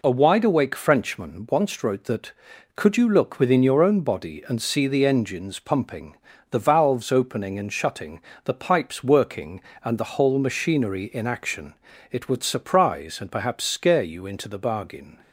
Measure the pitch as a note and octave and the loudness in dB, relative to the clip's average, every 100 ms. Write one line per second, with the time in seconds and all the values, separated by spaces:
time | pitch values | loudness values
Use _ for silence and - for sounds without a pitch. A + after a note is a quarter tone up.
0 | C#3+ B2+ D3 G#3+ A3 D#3+ C3+ - - C3+ | 0 4 4 6 4 2 0 0 2 2
1 | - - E2 F2 A2 C#3+ G3+ - A#2 G2+ | 2 -10 -12 -12 -2 0 0 -2 -2 -2
2 | - A2 - _ - - _ - G3+ A3 | -4 -6 -6 _ -20 -20 _ 0 2 4
3 | A#3+ F#3+ G#2+ - B2+ B2+ C3 C3+ F#3 G#3 | 4 4 2 0 4 6 6 6 4 2
4 | C#3 F#2 E2+ D2+ - A#2 - D3 C3+ C#3 | 0 -4 -6 -12 -6 -4 -2 -2 0 2
5 | C#3 C3+ G2 F#2 F#2+ F#2 - C#3+ - E2 | 4 2 0 -6 -10 -12 -2 -2 -2 -10
6 | - - _ - _ A#2+ D3 D#3 D3 B2+ | -14 -20 _ -20 _ -2 4 4 4 2
7 | - C3 B2+ A2+ G2 G2+ G2+ - D3 - | 2 0 0 -6 -6 -6 -6 -4 -4 -6
8 | D2+ E2 - - - - - F3+ B2 - | -14 -16 -20 -10 -8 -6 0 0 0 -6
9 | B2 C#3+ A#2+ - D2+ F#2 - - A#2+ A2+ | 4 4 4 -4 -12 -14 -18 -12 -6 -4
10 | A2 - C#3 C3+ C3+ - - D#3 A2 F#2+ | -4 0 2 2 -2 -2 -2 0 0 -4
11 | G#2 B2+ A2+ A#2+ - - - _ _ - | -8 -6 -6 -6 -8 -10 -12 _ _ -20
12 | - - - B2+ - B2+ - F#3 E3 E2 | -10 -10 -4 -4 -4 -6 0 2 2 0
13 | D#2 - G2 A2 G#2+ - - - F3 E3 | -10 -12 -8 -6 -6 -4 -6 0 2 2
14 | F2 E2+ F#2+ G2 - G2 A#2+ G#2+ F#2 - | 0 -8 -10 -10 -10 -6 -4 -4 -6 -16
15 | - - _ | -20 -20 _